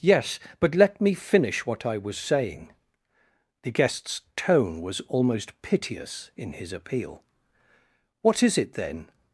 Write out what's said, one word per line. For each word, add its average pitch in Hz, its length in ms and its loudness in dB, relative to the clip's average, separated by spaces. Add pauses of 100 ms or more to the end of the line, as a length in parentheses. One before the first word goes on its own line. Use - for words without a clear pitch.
"Yes, 165 360 4 (200)
but 156 140 2
let 196 280 4
me 202 140 4
finish 147 520 2
what 117 180 -6
I 110 140 -2
was 101 200 -8
saying." 127 540 -2 (920)
The 123 80 -6
guest's - 520 -2 (120)
tone 101 460 2
was 92 220 -8
almost 123 580 -2
piteous - 760 -6
in - 180 -12
his 92 180 -12
appeal. 87 500 -8 (1000)
"What 220 200 4
is 240 140 4
it, 113 160 -2
then?" 82 380 -8 (240)